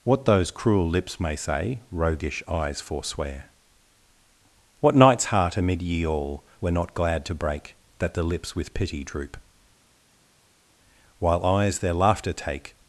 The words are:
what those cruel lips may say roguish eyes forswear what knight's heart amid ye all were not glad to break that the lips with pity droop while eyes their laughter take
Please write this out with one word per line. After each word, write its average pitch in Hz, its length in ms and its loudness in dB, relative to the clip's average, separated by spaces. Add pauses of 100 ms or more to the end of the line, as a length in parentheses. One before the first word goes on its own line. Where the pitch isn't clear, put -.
what 135 220 2
those 95 240 6
cruel 101 400 2
lips 90 300 -2
may 80 160 -2
say 90 460 -4 (100)
roguish 80 560 -2
eyes 76 340 -4
forswear 69 680 -8 (1300)
what 151 160 4
knight's 131 300 8
heart 90 320 0
amid 90 260 0
ye 85 220 -2
all 73 380 -4 (160)
were 90 100 -2
not 85 240 -2
glad 82 320 -2
to 90 80 -6
break 76 420 -6 (220)
that 90 160 -4
the 87 80 -2
lips 82 320 -4
with - 200 -6
pity 85 280 -4
droop 71 340 -10 (1800)
while 87 260 2
eyes 98 360 2
their 87 120 0
laughter 95 400 2
take - 420 -10 (140)